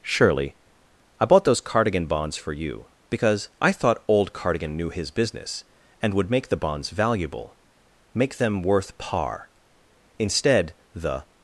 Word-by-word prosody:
Shirley, 70 0 +3 0.6
I - - +5
bought - - +8
those - - +4
Cardigan 105 -6 +1
bonds 75 0 -2
for 80 - -7
you 75 +1 -8 0.2
because 105 -1 +1
I 180 - +5
thought 120 -12 +1
old 105 -3 +4
Cardigan 80 -3 -3
knew 85 -1 -4
his 80 -4 -7
business 115 +5 -3 0.4
and 110 -3 +1
would 100 +3 0
make 130 +1 +1
the - - +1
bonds 75 -4 -4
valuable 105 - -2 0.6
make 130 +5 0
them 105 -7 0
worth 100 +1 +1
par. - - -5 0.7
Instead, - - +3 0.2
the - - -5
100 Hz, 145 wpm, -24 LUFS, 80-110 Hz, 0.7 s, bought